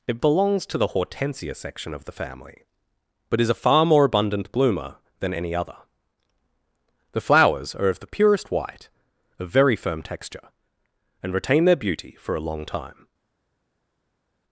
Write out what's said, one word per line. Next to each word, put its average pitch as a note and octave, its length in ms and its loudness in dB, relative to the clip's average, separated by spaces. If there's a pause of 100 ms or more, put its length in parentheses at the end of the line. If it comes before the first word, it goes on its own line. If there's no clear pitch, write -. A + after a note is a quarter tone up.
It A#2 140 -4
belongs F#3+ 440 2
to - 120 -8
the A#2 120 2
Hortensia F#2+ 640 -4
section - 380 -12
of D2 120 -12
the - 60 -12
family, C2+ 540 -14 (640)
but A#2 100 2
is A2+ 100 2
a A2+ 120 -2
far D3+ 240 4
more D3+ 200 6
abundant G#2 460 0
bloomer F#2+ 440 0 (240)
than F#2 140 -4
any F2 240 -4
other. F2 200 -4 (1400)
The A#2 80 -2
flowers G2+ 540 2
are G2 140 0
of F#2 120 -2
the - 60 -16
purest - 440 0
white, - 380 -6 (500)
of F2+ 120 -8
very C3 260 4
firm D#2+ 260 -6
texture, - 460 -14 (760)
and F#2 120 -4
retain C#3 300 2
their F3+ 120 6
beauty G2+ 440 -6
for - 140 -4
a D#2+ 60 -2
long D#2 240 -6
time. C#2 440 -10 (1400)